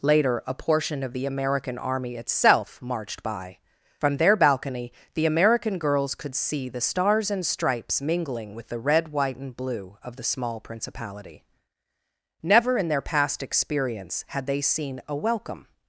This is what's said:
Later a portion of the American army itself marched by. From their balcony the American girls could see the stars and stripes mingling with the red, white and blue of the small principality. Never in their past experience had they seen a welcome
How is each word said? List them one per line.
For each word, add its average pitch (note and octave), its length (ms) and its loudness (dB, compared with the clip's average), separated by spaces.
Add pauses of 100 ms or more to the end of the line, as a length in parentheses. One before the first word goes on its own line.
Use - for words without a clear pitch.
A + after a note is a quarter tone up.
Later C#3 460 4
a C3 80 -4
portion D#3 480 0
of B2 100 -4
the C3 140 -4
American C3+ 520 -2
army B2+ 380 -4
itself A#2+ 680 4
marched A#2+ 400 -6
by. F#2 360 -6 (420)
From C#3+ 160 2
their F3 220 6
balcony C3 560 2 (200)
the D#3 120 2
American G3 520 4
girls C#3+ 380 0
could C3+ 180 -8
see C3+ 360 -4
the A#2+ 120 -6
stars G3+ 480 0
and F#3+ 160 -2
stripes - 540 -2
mingling C#3 560 -2
with A2+ 140 -12
the A#2 100 -4
red, D#3 300 2
white C#3 260 0
and C3 180 -8
blue G#2+ 480 -6
of B2 140 -10
the A#2+ 80 -12
small A#2 380 -4
principality. G2+ 840 -10 (1000)
Never A3+ 360 4
in F3 100 0
their D3 140 2
past D3 420 0
experience B2 840 -2
had C3+ 180 -6
they C#3 160 -2
seen C#3 440 -4
a D3 100 -4
welcome E3 540 -4 (180)